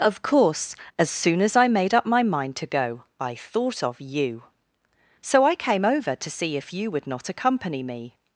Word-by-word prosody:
"Of 215 Hz, -2 st, +2 dB
course, 265 Hz, -, +3 dB, 0.2 s
as 165 Hz, -3 st, +2 dB
soon 175 Hz, +1 st, +2 dB
as 210 Hz, +2 st, +2 dB
I 245 Hz, 0 st, +8 dB
made 195 Hz, -4 st, +2 dB
up 235 Hz, -1 st, +4 dB
my 240 Hz, +1 st, +4 dB
mind 140 Hz, -, -1 dB
to 160 Hz, -, -6 dB
go 125 Hz, -5 st, -3 dB, 0.2 s
I 125 Hz, -2 st, -5 dB
thought 230 Hz, -, -4 dB
of 120 Hz, +1 st, -4 dB
you. 135 Hz, -4 st, -4 dB, 0.8 s
So 270 Hz, -1 st, +5 dB
I 295 Hz, +4 st, +5 dB
came 215 Hz, -, 0 dB
over 250 Hz, -, +1 dB
to 160 Hz, -, -8 dB
see 160 Hz, -2 st, -3 dB
if 140 Hz, -, -10 dB
you 210 Hz, +5 st, -4 dB
would 145 Hz, -8 st, -5 dB
not 130 Hz, +4 st, -8 dB
accompany 190 Hz, -, -1 dB
me. 120 Hz, -2 st, -11 dB
170 Hz, 200 wpm, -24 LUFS, -, 0.8 s, I